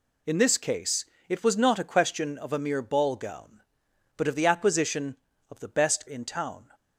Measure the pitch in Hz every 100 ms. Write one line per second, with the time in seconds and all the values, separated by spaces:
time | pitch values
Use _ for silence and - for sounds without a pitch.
0 | _ _ - 160 254 - - 98 90 -
1 | - _ _ 180 226 202 254 196 175 185
2 | 165 - 151 143 143 147 147 139 110 143
3 | 143 123 104 73 53 - _ _ _ _
4 | _ - 151 143 165 175 208 165 147 151
5 | 139 131 _ _ _ - 113 143 151 -
6 | - 131 117 170 147 92 - _ _